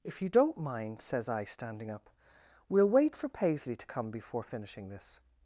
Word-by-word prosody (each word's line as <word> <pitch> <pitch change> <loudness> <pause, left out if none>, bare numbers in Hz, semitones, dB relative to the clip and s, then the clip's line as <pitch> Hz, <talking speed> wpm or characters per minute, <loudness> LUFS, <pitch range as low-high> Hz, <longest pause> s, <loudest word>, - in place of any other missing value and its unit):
"'If - - -10
you 190 -1 -3
don't 270 - +5
mind,' 110 -7 -6
says 125 -3 0
I, 110 -3 -2
standing 110 +1 -5
up, 105 0 -13 0.6
'we'll 200 +1 +6
wait 275 +7 +5
for 295 - -6
Paisley 155 - -1
to - - -8
come 120 -3 -6
before 115 +1 -7
finishing 105 -4 -11
this. 100 -9 -12
120 Hz, 185 wpm, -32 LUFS, -, 0.6 s, we'll